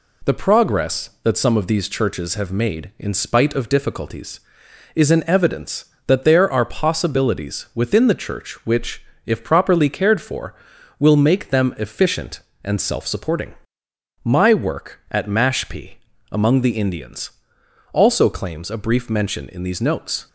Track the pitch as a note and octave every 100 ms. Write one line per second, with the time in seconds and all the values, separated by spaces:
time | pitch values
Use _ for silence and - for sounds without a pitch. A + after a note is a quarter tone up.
0 | _ _ C#3 C3 - G#3+ F#3+ G2 D#2+ -
1 | - _ A2+ G#2+ B2+ A2+ F#2+ G#2 F2+ -
2 | G#2 - E2+ G#2 F#2 F#2+ A2+ D#2+ - _
3 | G2+ G2 - A#2 D3 C#3+ A#2 C#3 B2+ -
4 | D2+ D#2+ - - _ _ _ - - -
5 | D3 E3 - G3 F3 D2+ D2+ - - _
6 | - C3 D#3 D#3+ F#3+ C3 A#2 - D#3 E3
7 | E3 C3+ C3 F#2+ C#2+ - - - A#2 G#3+
8 | B3+ F3 - B1 - - - A#2 - -
9 | - _ - A2+ - E3 F#3 F3 C#3+ -
10 | G3 A3 - C2 F#2 - - - - _
11 | D3 D3+ C#3+ F3+ - C3 C3 - G#2+ -
12 | F#3 - B1+ - _ _ - G#2 - B1+
13 | - G#2+ - D#3+ - - _ _ _ _
14 | _ _ A2+ C#3 G#3+ G#3 G2 C#2+ - -
15 | _ G#2+ G#2 G#2 B2+ B2 - D2+ - -
16 | _ _ _ G#2 G#2+ C3 B2 A2 G2+ E2+
17 | A#1+ - - _ _ _ _ _ _ -
18 | A3 - A2 - F#2 D#2 E2+ A2 G#2+ B2
19 | - G#2+ G2+ - C#2 F2+ F2+ F2+ A#2+ D#3+
20 | - - -